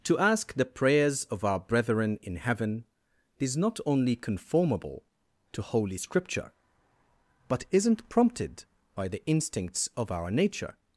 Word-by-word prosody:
To 170 - +4
ask 215 +4 +3
the 130 -2 +2
prayers 140 +2 +3
of 110 -3 -7
our 100 -2 +2
brethren 110 +1 +1
in 95 -4 -8
heaven 115 0 -2 0.5
is 135 -1 -1
not 220 +8 0
only 130 -4 +3
conformable 125 - -1 0.5
to - - -5
Holy 100 -5 -1
Scripture, 90 - -3 1.0
but 125 -1 -2
isn't 225 +4 +4
prompted 235 0 +1 0.3
by - - -4
the - - -9
instincts 155 - 0
of - - -3
our 85 0 -4
nature. 195 - 0
130 Hz, 135 wpm, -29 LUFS, 110-170 Hz, 1.0 s, To